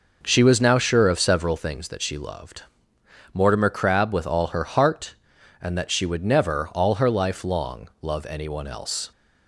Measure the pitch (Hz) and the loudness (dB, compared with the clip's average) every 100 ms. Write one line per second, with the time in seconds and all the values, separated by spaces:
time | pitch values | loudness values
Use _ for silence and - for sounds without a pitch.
0 | _ _ - - 123 117 120 123 - 120 | _ _ 0 6 6 6 4 4 4 4
1 | 101 87 - 90 85 80 80 73 - - | 4 4 2 2 2 -2 -4 -8 -10 -8
2 | - 73 - - - - - _ _ _ | -8 -8 -10 -14 -18 -20 -20 _ _ _
3 | _ - - 95 98 104 104 - 101 95 | _ -20 -12 2 4 4 2 2 0 2
4 | 110 95 78 85 85 87 78 - 147 160 | 0 -2 -2 -2 -2 -4 -2 2 2 0
5 | - _ _ _ - _ 90 87 - - | -14 _ _ _ -20 _ -6 -6 -4 -4
6 | 92 85 98 143 90 73 78 90 95 104 | -2 -4 0 0 0 -4 -4 -2 0 2
7 | 127 107 92 95 92 87 65 60 - _ | 0 0 -2 -4 -4 -4 -4 -10 -18 _
8 | 78 76 71 76 78 73 71 55 - - | -6 -6 -6 -10 -8 -8 -10 -10 -8 -8
9 | - _ _ _ | -8 _ _ _